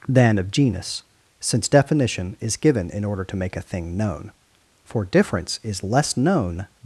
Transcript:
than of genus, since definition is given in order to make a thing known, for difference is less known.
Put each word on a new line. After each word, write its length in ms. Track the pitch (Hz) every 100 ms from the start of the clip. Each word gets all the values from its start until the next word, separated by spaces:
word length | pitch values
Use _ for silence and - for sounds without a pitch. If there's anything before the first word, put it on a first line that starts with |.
| -
than 300 | 127 117 104
of 140 | 92
genus, 520 | 143 135 90 - - _ _ _ _
since 280 | - 123 -
definition 720 | 143 139 156 117 - 92 113
is 180 | 113 -
given 320 | 156 120 87
in 140 | 104
order 200 | 104 98
to 120 | 92
make 200 | 98 92
a 60 | -
thing 360 | - 92 85 90
known, 340 | 107 80 - _ _ _ _ _
for 220 | _ 117
difference 540 | 98 180 - 92 82 -
is 200 | 110 98
less 320 | 98 127 151 -
known. 500 | 139 185 90 85 101 _